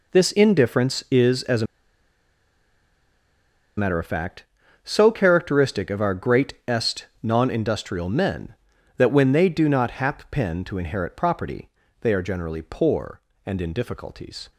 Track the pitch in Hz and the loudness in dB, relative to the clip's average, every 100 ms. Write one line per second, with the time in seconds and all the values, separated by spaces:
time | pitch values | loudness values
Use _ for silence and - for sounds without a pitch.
0 | _ 185 180 - 214 170 117 127 127 - | _ 2 2 4 4 4 2 2 -2 -4
1 | - 131 123 127 - 120 113 _ _ _ | 0 4 4 2 -2 -2 -2 _ _ _
2 | _ _ _ _ _ _ _ _ _ _ | _ _ _ _ _ _ _ _ _ _
3 | _ _ _ _ _ _ _ - 98 82 | _ _ _ _ _ _ _ -4 -2 -2
4 | - 90 87 - _ _ _ _ - - | -4 -6 -6 -12 _ _ _ _ -6 4
5 | 220 226 190 175 - 143 131 - 92 101 | 4 4 4 4 2 2 2 0 -6 -2
6 | 104 92 123 123 139 - - 117 - - | -2 -2 2 2 0 -8 -4 -4 -4 -8
7 | - _ 110 117 127 117 110 104 - 90 | -16 _ -2 0 0 -2 -2 -4 -6 -6
8 | 87 123 185 73 50 - _ _ _ - | -4 -2 -2 -4 -12 -20 _ _ _ 0
9 | 123 143 135 143 185 160 151 139 117 - | 2 4 4 4 2 2 2 2 0 -2
10 | 131 - - 147 101 85 92 95 87 101 | -6 -6 -8 -4 -2 -4 -6 -6 -6 -6
11 | 87 - 175 165 73 57 - _ _ _ | -6 -2 -2 -2 -8 -10 -16 _ _ _
12 | 120 98 90 92 82 80 78 - 165 92 | -2 0 -2 -6 -6 -8 -10 -2 0 0
13 | 50 - _ _ - 95 85 85 120 98 | -6 -18 _ _ -8 -6 -4 -6 -8 -10
14 | - - - - - | -14 -16 -16 -16 -18